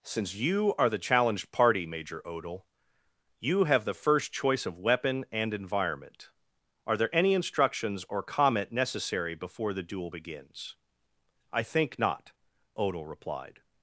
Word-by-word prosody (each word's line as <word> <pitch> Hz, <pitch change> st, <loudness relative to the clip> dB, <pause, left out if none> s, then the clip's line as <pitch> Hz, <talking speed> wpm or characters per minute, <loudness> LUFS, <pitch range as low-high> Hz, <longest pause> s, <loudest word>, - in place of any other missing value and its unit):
"Since 100 Hz, -4 st, -4 dB
you 195 Hz, -, +2 dB
are 120 Hz, -, +5 dB
the 110 Hz, -, -2 dB
challenged 115 Hz, 0 st, +2 dB
party, 115 Hz, -7 st, +5 dB
Major 80 Hz, -1 st, -9 dB
Odal, 85 Hz, +2 st, -9 dB, 0.7 s
you 185 Hz, -, +3 dB
have 130 Hz, -7 st, +4 dB
the -, -, -1 dB
first 150 Hz, -1 st, +2 dB
choice 135 Hz, -2 st, 0 dB
of 85 Hz, -, -6 dB
weapon 130 Hz, +6 st, +1 dB
and 110 Hz, 0 st, -1 dB
environment. 100 Hz, -2 st, -4 dB, 0.6 s
Are -, -, +1 dB
there 115 Hz, +7 st, 0 dB
any 185 Hz, +4 st, +5 dB
instructions 130 Hz, -, +1 dB
or 100 Hz, -1 st, -3 dB
comment 135 Hz, -8 st, +2 dB
necessary 120 Hz, -8 st, -1 dB
before 95 Hz, +5 st, -5 dB
the 95 Hz, -1 st, -5 dB
duel 85 Hz, -1 st, -8 dB
begins?" 85 Hz, -1 st, -11 dB, 0.7 s
"I 115 Hz, -, 0 dB
think 155 Hz, +3 st, 0 dB
not," -, -, -1 dB, 0.4 s
Odal 90 Hz, -6 st, -2 dB
replied. 80 Hz, -, -10 dB
110 Hz, 145 wpm, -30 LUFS, 90-130 Hz, 0.7 s, are